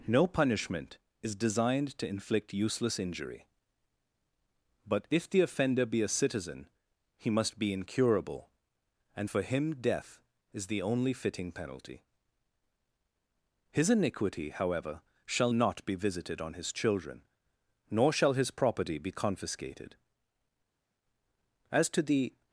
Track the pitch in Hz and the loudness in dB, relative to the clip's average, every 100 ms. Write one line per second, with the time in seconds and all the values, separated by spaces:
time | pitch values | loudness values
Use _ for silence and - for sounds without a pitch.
0 | - 120 180 - 139 104 - 85 67 - | 4 4 4 4 2 2 -2 -6 -6 -18
1 | _ _ 113 101 113 104 117 135 143 - | _ _ -8 -2 0 2 2 2 -2 -4
2 | 82 101 - 110 - 98 107 - 120 - | -6 -6 0 -2 0 -2 0 0 -2 -2
3 | 92 82 65 60 _ _ _ _ _ _ | -4 -6 -8 -10 _ _ _ _ _ _
4 | _ _ _ _ _ _ _ _ - 104 | _ _ _ _ _ _ _ _ -2 -2
5 | - 160 - 190 170 - 135 127 120 113 | 2 -2 4 4 4 2 2 2 2 2
6 | 101 - 139 113 85 67 - _ _ _ | 0 0 0 0 -6 -12 -16 _ _ _
7 | _ _ 120 110 110 - 107 95 90 - | _ _ 0 2 0 -2 -2 -2 -4 2
8 | 127 104 73 69 - _ _ _ _ _ | 4 4 0 -10 -12 _ _ _ _ _
9 | _ - 101 104 98 131 151 143 117 87 | _ -8 -2 -2 0 -2 -2 -2 0 0
10 | - - _ _ _ - 98 104 92 120 | -4 -20 _ _ _ -10 -4 -2 0 0
11 | 127 131 104 - 90 - 76 65 - 64 | 0 -2 -4 -4 -10 -8 -10 -12 -14 -18
12 | _ _ _ _ _ _ _ _ _ _ | _ _ _ _ _ _ _ _ _ _
13 | _ _ _ _ _ _ _ - 170 233 | _ _ _ _ _ _ _ 0 4 4
14 | 175 - 98 - 76 - 92 85 78 76 | 2 0 -2 -2 -8 -2 -2 0 -4 -12
15 | _ _ - - 120 117 113 - - 92 | _ _ -6 0 2 4 2 0 -4 0
16 | 101 90 80 80 80 85 85 - 117 101 | 0 -2 -6 -6 -6 -8 -8 0 0 0
17 | 73 62 _ _ _ _ _ _ _ 107 | -2 -14 _ _ _ _ _ _ _ 2
18 | 143 147 147 131 127 - 123 - 87 76 | 4 4 2 4 -2 2 0 2 -4 -4
19 | 90 - 107 92 82 - 67 69 - - | -6 -2 -2 -2 -6 -8 -10 -12 -18 -20
20 | _ _ _ _ _ _ _ _ _ _ | _ _ _ _ _ _ _ _ _ _
21 | _ _ _ _ _ _ _ 139 165 - | _ _ _ _ _ _ _ 2 2 0
22 | 147 143 127 _ _ | 2 2 2 _ _